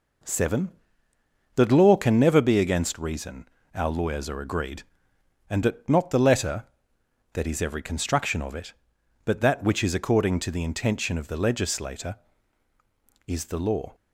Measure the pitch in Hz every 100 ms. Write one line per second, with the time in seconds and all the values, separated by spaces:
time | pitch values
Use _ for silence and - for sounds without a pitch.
0 | _ _ - - 85 110 180 _ _ _
1 | _ _ _ _ _ - 117 139 196 196
2 | - 113 147 156 123 107 92 90 85 -
3 | 80 80 - 64 - _ _ - 80 80
4 | 82 73 69 69 69 87 67 71 - _
5 | _ _ _ _ _ 101 110 - - 160
6 | 180 127 135 127 85 87 - _ _ _
7 | _ _ _ - 80 76 80 76 - 82
8 | - 139 - 80 69 76 - _ _ _
9 | _ _ - 90 123 143 101 104 98 92
10 | - 113 101 90 - 87 82 78 117 107
11 | - 85 76 80 107 123 90 - 69 65
12 | 87 101 _ _ _ _ _ _ _ _
13 | _ _ - 85 - 82 95 98 64 _
14 | _